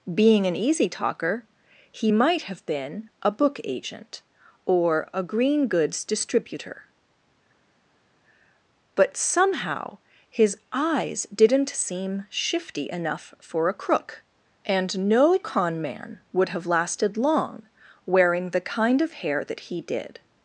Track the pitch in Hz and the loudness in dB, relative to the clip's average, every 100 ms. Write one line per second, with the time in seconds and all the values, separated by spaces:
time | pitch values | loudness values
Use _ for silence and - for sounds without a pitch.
0 | - 165 220 214 190 170 240 320 202 - | -4 4 6 6 2 0 0 0 0 0
1 | 202 - 165 226 - _ _ _ _ - | -4 -2 -4 -4 -8 _ _ _ _ -4
2 | 220 214 277 349 - 185 - 147 135 180 | 2 4 2 0 -4 -12 -6 -4 -4 -10
3 | 220 _ 208 208 285 285 - 127 - - | -14 _ -4 2 0 0 -8 -8 -8 -14
4 | - - _ _ - _ - 180 170 156 | -18 -20 _ _ -20 _ 0 2 4 0
5 | - 185 175 214 262 294 254 175 151 - | -2 -6 -4 0 2 2 2 2 0 -2
6 | - 214 - - - - - - - _ | -6 -6 0 -2 -2 -12 -12 -16 -20 _
7 | _ _ _ _ _ _ _ _ _ _ | _ _ _ _ _ _ _ _ _ _
8 | _ _ _ _ _ _ _ _ _ - | _ _ _ _ _ _ _ _ _ 2
9 | 190 - - 349 392 302 175 143 - - | 2 2 -2 2 2 0 -4 -6 -8 -14
10 | _ _ _ - 214 190 _ 254 320 277 | _ _ _ 2 2 2 _ -2 0 0
11 | 160 78 - 202 220 269 262 - - 185 | -2 -6 -8 4 6 6 0 -4 -6 -6
12 | 190 196 196 - - 339 - - 139 175 | -4 -6 -6 -6 -4 -4 -6 -8 -6 -4
13 | 160 151 - - - 160 165 202 - 320 | -4 -6 -10 -20 -6 0 0 -2 0 0
14 | - - _ _ _ _ - 190 185 190 | 0 -18 _ _ _ _ -2 0 0 -2
15 | 196 226 302 370 - 214 175 165 151 110 | 2 4 4 4 0 -2 -2 -2 -6 -8
16 | - - _ 180 185 185 170 170 175 - | -14 -16 _ 0 0 -2 0 0 0 -2
17 | 208 208 277 311 147 - _ _ - - | -2 0 2 2 -2 -8 _ _ -20 -14
18 | - 185 180 175 180 180 - - 226 262 | 2 4 4 2 0 -2 -2 0 2 2
19 | 320 - 156 143 - - - 175 - 113 | 0 -2 -4 -2 -4 -8 -6 -8 -4 -6
20 | - - _ _ | -6 -16 _ _